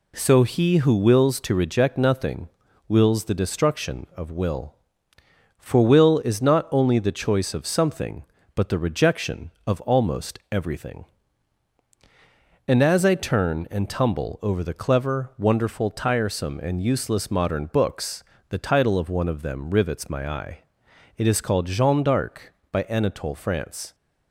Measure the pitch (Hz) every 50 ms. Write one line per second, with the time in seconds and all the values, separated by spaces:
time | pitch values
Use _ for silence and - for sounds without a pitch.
0 | _ _ - - - - 135 127 123 - - - 170 175 180 165 127 139 113 98
1 | 98 113 123 131 131 135 123 - - - 98 92 90 80 - 120 123 135 - 127
2 | 127 131 131 - - 76 62 - - - _ _ _ _ _ _ _ _ 104 110
3 | 110 110 110 107 - - 101 87 95 - - - 156 151 147 - - - 65 62
4 | - _ _ - 85 80 82 85 92 85 76 65 65 76 _ _ _ _ _ _
5 | _ _ _ _ _ _ _ _ _ _ _ _ _ - - 123 113 113 135 156
6 | 160 160 160 151 - 123 110 104 127 139 151 160 - - 143 135 131 127 123 117
7 | 98 101 90 - - - 104 98 92 - - 80 - - - - 165 151 - -
8 | 64 57 52 73 - _ _ _ _ _ _ - 98 _ 101 85 82 85 78 -
9 | 156 165 165 - - - - - 76 82 _ _ _ - 98 - - - 123 131
10 | 117 87 67 64 - - - - _ _ 104 98 80 85 73 - - 65 - -
11 | - _ _ _ _ _ _ _ _ _ _ _ _ _ _ _ _ _ _ _
12 | _ _ _ _ _ _ _ _ _ _ _ _ _ - 127 123 139 156 180 185
13 | 180 190 185 180 - - 127 107 92 85 80 80 87 - - 104 98 - - -
14 | 131 120 87 73 65 57 - - - 104 95 90 85 82 82 - - - 131 127
15 | 127 135 135 135 127 123 _ - 101 110 113 113 113 107 - - 117 104 - -
16 | - 131 123 120 110 104 - - 98 76 69 69 - 85 90 90 92 113 135 131
17 | - - 113 101 - - 98 92 87 85 80 73 73 80 - 143 113 - - -
18 | - - - - _ _ _ _ _ _ - 98 - - 143 143 131 113 98 92
19 | 82 80 90 90 85 82 80 73 76 76 67 67 69 80 95 107 101 82 73 -
20 | - - 73 69 67 73 76 69 50 50 85 - _ _ _ _ _ _ _ _
21 | - _ _ - 113 110 107 - - - 101 90 87 90 92 104 127 139 143 147
22 | 139 139 135 104 65 - _ - - - _ _ _ _ - 98 98 - 113 113
23 | 107 98 - - - 76 71 - - 101 90 78 - - - - - - _ _
24 | _ _ _ _ _ _